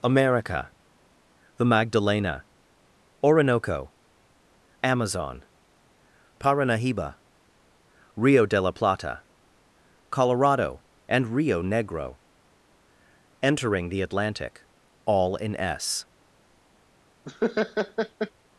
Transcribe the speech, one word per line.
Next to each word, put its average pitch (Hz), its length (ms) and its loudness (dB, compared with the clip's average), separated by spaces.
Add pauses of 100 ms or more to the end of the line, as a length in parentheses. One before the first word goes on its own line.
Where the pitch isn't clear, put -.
America); 123 680 2 (840)
the 120 80 0
Magdalena, 104 840 0 (760)
Orinoco, 123 720 2 (880)
Amazon, 92 640 -4 (920)
Paranahiba, 120 800 -2 (1000)
Rio 120 320 6
de 98 140 2
la 92 100 0
Plata, 95 500 -2 (880)
Colorado, 123 720 0 (260)
and 127 200 0
Rio 117 340 0
Negro, 90 560 -4 (1300)
entering 117 460 0
the 95 120 -4
Atlantic 98 600 -4 (440)
(all 95 300 2
in 107 200 -6
S. - 520 -6 (2500)